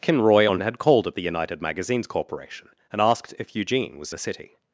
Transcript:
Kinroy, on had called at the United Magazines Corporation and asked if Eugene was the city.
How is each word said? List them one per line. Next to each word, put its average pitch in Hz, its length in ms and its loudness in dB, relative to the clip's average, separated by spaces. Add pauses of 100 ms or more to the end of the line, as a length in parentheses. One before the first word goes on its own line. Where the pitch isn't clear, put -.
Kinroy, 110 500 4
on 95 140 0
had 113 180 -6
called 123 260 4
at 87 80 -4
the 92 80 -6
United 82 400 -4
Magazines 90 460 -4
Corporation - 600 -8 (220)
and 104 80 -4
asked 113 380 0
if - 180 -12
Eugene 101 420 -2
was 76 160 -12
the 82 80 -10
city. - 380 -10 (160)